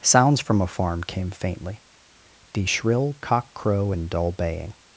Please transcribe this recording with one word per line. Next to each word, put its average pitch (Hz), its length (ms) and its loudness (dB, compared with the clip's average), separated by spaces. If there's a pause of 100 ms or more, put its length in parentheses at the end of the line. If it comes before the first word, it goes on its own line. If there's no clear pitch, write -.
Sounds 131 380 6
from 107 200 2
a 90 60 0
farm 87 360 -2
came 92 260 -6
faintly, 92 540 -8 (680)
the 101 120 -2
shrill 123 560 0
cock - 340 -2
crow 101 380 0
and 85 180 -2
dull 87 220 0
baying. 85 460 -6 (200)